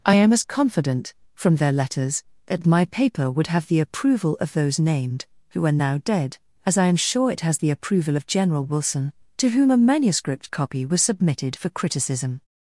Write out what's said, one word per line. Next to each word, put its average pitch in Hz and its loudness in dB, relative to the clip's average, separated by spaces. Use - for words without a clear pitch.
I 196 6
am 208 6
as 233 2
confident, 143 -2
from 165 2
their 143 2
letters, 135 -2
that 175 -6
my 170 4
paper 170 -2
would 151 -2
have 170 -2
the 160 2
approval 190 -2
of - -6
those 147 -2
named, 131 -2
who 170 -4
are 147 2
now 143 0
dead, 147 -2
as 185 0
I 185 4
am 180 4
sure 254 0
it - -6
has 160 -2
the 151 0
approval 156 -2
of 143 -4
General 170 0
Wilson, 143 -4
to 254 2
whom 262 4
a 254 4
manuscript 233 0
copy 131 -4
was 165 0
submitted 156 -2
for - -6
criticism. 131 -6